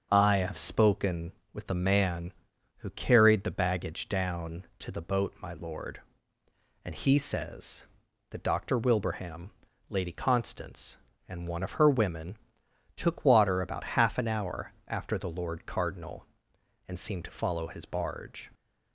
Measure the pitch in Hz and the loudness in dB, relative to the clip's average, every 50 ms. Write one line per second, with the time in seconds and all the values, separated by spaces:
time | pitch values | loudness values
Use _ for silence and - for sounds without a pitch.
0 | _ _ 101 101 101 104 101 98 92 90 87 - - - - - 110 104 101 - | _ _ 6 6 6 6 4 2 0 -2 0 0 0 2 4 6 6 6 4 4
1 | - 95 87 82 82 87 - _ _ _ - 104 - - 95 90 90 95 98 101 | 0 -2 -2 -2 -6 -8 -10 _ _ _ -14 -12 -6 -2 -2 0 2 4 4 4
2 | 98 90 87 87 85 85 - _ _ _ _ _ _ _ _ _ - 98 - - | 4 2 0 -4 -6 -8 -12 _ _ _ _ _ _ _ _ _ -10 -10 -8 -6
3 | - - 127 113 107 110 110 98 - 98 90 - 92 90 92 90 - 87 87 - | 2 4 6 8 8 8 6 4 0 -4 -2 0 0 0 0 -2 -4 -6 -8 -8
4 | - _ - 95 92 90 87 87 85 82 82 87 - - _ _ - - 92 - | -6 _ -2 -2 0 -2 -4 -4 -6 -6 -8 -10 -12 -14 _ _ -10 -8 -8 -8
5 | 82 - 98 98 101 - - - - 87 85 80 85 82 78 78 - - - - | -4 -2 0 0 0 0 -4 -10 -12 -10 -10 -8 -8 -8 -6 -6 -8 -8 -10 -12
6 | - _ _ _ _ _ _ _ _ _ _ _ _ _ _ _ _ - 80 - | -18 _ _ _ _ _ _ _ _ _ _ _ _ _ _ _ _ -10 -8 -2
7 | - 135 139 143 - - - 82 78 - - - - - - - - _ _ _ | 2 4 4 4 4 0 -2 -2 -4 -8 -8 -6 -6 -6 -6 -6 -10 _ _ _
8 | _ _ _ _ _ _ - - - - 82 95 - - 135 120 113 127 117 107 | _ _ _ _ _ _ -12 -4 -2 0 0 0 0 0 -2 0 2 2 2 2
9 | 98 92 - - 95 87 80 82 90 98 _ _ _ _ _ _ _ _ 107 98 | 2 -2 -4 -4 -8 -10 -10 -10 -12 -14 _ _ _ _ _ _ _ _ -2 -2
10 | 92 90 87 - - 135 127 123 117 - - - - - - - - - - - | -2 -2 -6 -2 0 2 2 2 0 -2 -8 -8 -10 -10 -6 -6 -6 -6 -6 -10
11 | _ _ _ _ _ - 92 87 87 87 85 85 92 - - - 156 151 135 123 | _ _ _ _ _ -10 -8 -6 -4 -4 -4 -4 -4 -6 2 4 4 6 6 4
12 | 110 90 82 80 80 85 107 - _ _ _ _ _ _ _ _ _ _ _ - | 2 0 0 -6 -8 -10 -10 -12 _ _ _ _ _ _ _ _ _ _ _ -2
13 | - 170 165 - - 139 123 110 104 98 92 92 92 - - - - - - 127 | -2 -2 -2 2 4 6 8 8 6 4 2 -2 -2 -4 -6 -8 -8 -2 2 2
14 | 117 110 - - 117 117 110 110 101 90 - - - - _ _ _ - 113 98 | 2 2 2 -2 -2 0 -2 -2 -4 -4 -6 -8 -10 -12 _ _ _ -8 -6 -6
15 | - - 110 95 101 90 80 90 87 85 85 82 _ - - 92 90 85 85 87 | -4 -4 -4 -2 -2 -4 -4 -4 -4 -4 -4 -6 _ -6 -2 -2 -2 -2 -4 -6
16 | 82 78 - - - _ _ _ _ _ _ _ _ _ _ _ _ - 90 87 | -10 -10 -10 -12 -16 _ _ _ _ _ _ _ _ _ _ _ _ -8 -2 0
17 | - - 101 90 - - - - - 95 85 85 82 80 - 85 87 - - 90 | 0 0 0 -2 -6 -10 -8 -4 -2 -2 -2 -2 -4 -6 -8 -12 -10 -6 -4 -4
18 | 85 78 78 80 - - - - - - - _ _ _ _ _ _ _ | -4 -4 -6 -8 -12 -12 -14 -16 -16 -16 -20 _ _ _ _ _ _ _